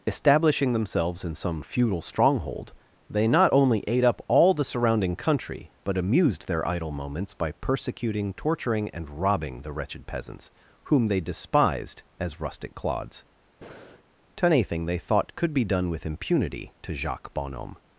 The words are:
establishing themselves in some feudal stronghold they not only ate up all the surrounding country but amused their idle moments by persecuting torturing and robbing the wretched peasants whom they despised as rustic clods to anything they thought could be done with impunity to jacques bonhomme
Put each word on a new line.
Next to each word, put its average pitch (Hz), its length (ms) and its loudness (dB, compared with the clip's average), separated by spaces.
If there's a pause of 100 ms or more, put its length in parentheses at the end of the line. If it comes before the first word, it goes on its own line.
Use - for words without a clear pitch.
establishing 143 640 2
themselves 90 500 0
in 82 120 -4
some 80 260 -2
feudal 107 400 0
stronghold 113 720 0 (360)
they 107 180 2
not 160 240 4
only 131 360 4
ate 123 160 2
up 120 240 2
all 165 260 6
the 147 100 0
surrounding 110 520 2
country - 560 -2 (120)
but 92 140 0
amused 110 480 2
their 82 200 0
idle 82 260 -2
moments 71 420 -6
by - 180 -2
persecuting 104 800 -4
torturing 113 560 -2
and 80 200 -8
robbing 76 520 -2
the 76 100 -8
wretched 69 340 -8
peasants - 460 -8 (320)
whom 123 240 2
they 98 120 2
despised 82 840 -2 (160)
as 82 200 -4
rustic - 360 -8
clods 57 500 -6 (1120)
to - 100 2
anything 101 400 2
they 87 120 0
thought - 380 0
could 165 180 -2
be 131 100 2
done 90 240 0
with 82 160 -4
impunity 80 760 -2
to - 120 -6
jacques 69 380 -6
bonhomme 65 440 -6 (240)